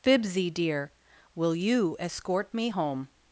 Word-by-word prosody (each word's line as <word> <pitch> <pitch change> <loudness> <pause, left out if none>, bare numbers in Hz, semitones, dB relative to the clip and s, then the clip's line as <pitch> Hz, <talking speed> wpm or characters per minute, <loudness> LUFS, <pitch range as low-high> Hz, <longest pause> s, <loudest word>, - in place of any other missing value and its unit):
Fibsy, 205 -9 +4
dear, 155 -4 -1 0.4
will 165 -1 +2
you 190 -1 +2
escort 185 +4 -2
me 230 +1 0
home?" 145 - -2
175 Hz, 125 wpm, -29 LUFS, 160-210 Hz, 0.4 s, Fibsy